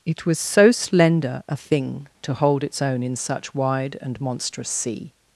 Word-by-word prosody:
It 160 -1 -5
was 165 -3 +1
so 205 +2 +7
slender 165 - +2
a 155 - -4
thing 140 0 -3 0.2
to 140 - -4
hold 145 +1 +2
its 145 - -5
own 130 -3 -1
in 125 0 -4
such 130 +2 -5
wide 135 0 -2
and 130 -4 -8
monstrous 130 -3 -5
sea. - - -4
140 Hz, 180 wpm, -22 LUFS, 130-160 Hz, 0.2 s, so